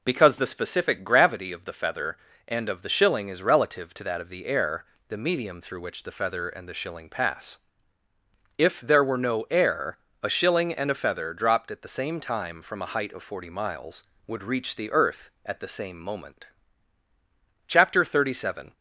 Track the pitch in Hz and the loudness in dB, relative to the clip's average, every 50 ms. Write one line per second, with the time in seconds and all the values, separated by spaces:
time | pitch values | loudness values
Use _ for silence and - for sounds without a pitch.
0 | _ 127 127 - 160 147 123 - 135 - - - 113 - - 180 170 - 123 92 | _ -2 6 8 8 8 8 4 -2 -2 0 -4 -4 0 0 0 0 0 -2 -2
1 | 95 95 117 131 165 170 123 92 95 90 87 85 92 87 - - - 82 80 82 | 0 4 8 8 8 6 4 -2 -8 -8 -10 -8 -10 -12 -6 -2 -4 -2 -2 -2
2 | 80 127 - _ _ _ - _ _ - 117 117 113 104 98 90 95 101 - - | -6 -6 -6 _ _ _ -20 _ _ -6 -4 -4 -2 -4 -6 -6 -4 -4 2 4
3 | 196 202 151 110 101 101 92 87 92 110 143 151 113 - - 92 85 85 - - | 4 4 4 0 -4 -6 -8 -2 4 6 6 6 6 2 -2 -12 -12 -12 -12 -8
4 | 101 95 87 87 85 87 90 92 - - 139 131 95 76 80 - - _ _ _ | -4 -4 -4 -4 -6 -8 -12 -10 -6 -2 0 0 0 0 -2 -6 -10 _ _ _
5 | _ _ 110 104 113 160 185 143 113 98 87 87 - - 92 90 85 87 - - | _ _ -10 -6 -4 -4 -4 -4 -6 -8 -10 -12 -12 -12 -12 -10 -10 -10 -10 -10
6 | - 90 - - 104 92 90 87 87 87 - 92 90 87 85 - - 95 85 82 | -14 -14 -6 -4 -4 -4 -2 -4 -6 -6 -8 -10 -14 -12 -12 -10 -10 -10 -10 -12
7 | 80 80 - - 127 98 - - - - - _ _ _ _ _ _ _ _ _ | -14 -12 -4 -2 -2 -2 -2 -4 -12 -14 -14 _ _ _ _ _ _ _ _ _
8 | _ _ _ _ _ _ _ _ _ _ _ - 151 180 - - 120 117 151 143 | _ _ _ _ _ _ _ _ _ _ _ 2 2 2 2 -2 2 4 6 6
9 | 139 135 131 123 127 123 113 110 113 _ 156 180 175 113 82 82 69 71 - _ | 6 4 0 0 0 0 0 -2 -2 _ 2 2 2 2 0 -2 -6 -8 -10 _
10 | _ _ _ _ - 107 - - 175 180 175 170 170 170 165 - 139 143 139 - | _ _ _ _ -4 -2 0 2 2 4 4 4 2 0 -2 -2 -2 -2 -2 0
11 | - 113 92 85 80 82 82 87 113 113 113 113 - - 107 _ - - - - | 0 -2 0 0 -6 -6 -4 0 4 4 4 4 2 -4 -12 _ -10 -8 -4 -4
12 | 131 147 165 160 - - 120 107 92 85 82 82 80 - 110 101 92 - - 113 | -2 -2 -4 -6 -4 -4 -4 -4 -4 -6 -8 -12 -10 -10 -8 -8 -6 -4 -4 -4
13 | 104 - - 92 - - 104 92 90 85 85 95 107 101 82 67 65 80 - - | -4 -4 -8 -14 -12 -10 -10 -10 -10 -8 -6 -4 -4 -4 -4 -6 -10 -14 -14 -16
14 | _ _ _ _ _ - 113 104 95 104 127 127 127 - - - 107 107 - 156 | _ _ _ _ _ -8 -8 -8 -4 -4 -4 -2 -2 -6 -6 -6 -6 0 2 4
15 | 135 82 - - - - _ _ _ - 98 _ - 95 - - 104 95 87 85 | 2 2 0 -6 -20 -20 _ _ _ -8 -8 _ -8 -10 -8 -8 -8 -8 -8 -10
16 | 82 95 107 95 71 71 71 _ - - _ _ _ _ _ _ _ _ _ _ | -8 -8 -8 -8 -8 -14 -18 _ -20 -20 _ _ _ _ _ _ _ _ _ _
17 | _ _ _ _ _ _ _ _ _ _ _ _ _ - - 175 180 - - 190 | _ _ _ _ _ _ _ _ _ _ _ _ _ 4 6 6 6 6 4 0
18 | 165 - - 147 143 135 127 - - 98 90 78 67 - _ _ | 2 4 2 2 2 2 -2 -2 -4 -4 -6 -6 -14 -16 _ _